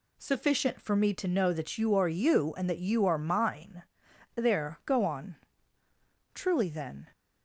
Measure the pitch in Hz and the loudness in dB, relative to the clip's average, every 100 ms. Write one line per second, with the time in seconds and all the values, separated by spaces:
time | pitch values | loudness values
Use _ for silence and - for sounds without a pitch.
0 | _ _ - 277 285 285 254 - - 202 | _ _ -4 0 2 0 -2 -4 -2 2
1 | 208 196 185 185 185 160 151 - 220 196 | 2 0 -2 2 2 0 -4 -2 0 2
2 | 180 170 269 262 151 - 180 170 185 226 | 2 2 4 4 2 -2 -4 -2 0 2
3 | 190 156 156 190 226 147 - 175 - _ | 2 2 0 0 0 -4 -14 -18 -20 _
4 | _ - - - 233 185 147 160 - 262 | _ -20 -10 0 2 2 -2 -8 0 2
5 | 185 139 160 165 _ _ _ _ _ _ | 2 -2 -8 -16 _ _ _ _ _ _
6 | _ _ _ - 370 339 185 151 135 139 | _ _ _ -4 0 2 0 -2 -8 -10
7 | 151 _ _ _ | -16 _ _ _